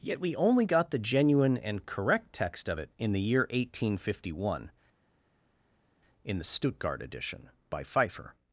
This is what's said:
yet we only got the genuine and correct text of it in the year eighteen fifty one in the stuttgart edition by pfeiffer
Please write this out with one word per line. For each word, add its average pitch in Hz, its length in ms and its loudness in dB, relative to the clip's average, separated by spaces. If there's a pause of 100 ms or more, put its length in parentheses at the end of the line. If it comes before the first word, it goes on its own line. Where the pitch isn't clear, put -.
yet - 160 -4
we 170 160 -2
only 233 300 4
got 170 240 2
the 139 80 -2
genuine 135 640 4
and 104 260 -6
correct 151 480 0
text - 340 -4
of 82 120 -2
it 78 220 -8
in 107 140 0
the 98 80 2
year 117 280 2
eighteen 120 480 -2
fifty 90 420 -6
one 85 320 -4 (1500)
in 101 140 -4
the 80 80 -4
stuttgart - 560 -2
edition - 480 -10 (220)
by 71 120 -4
pfeiffer 104 520 -2 (180)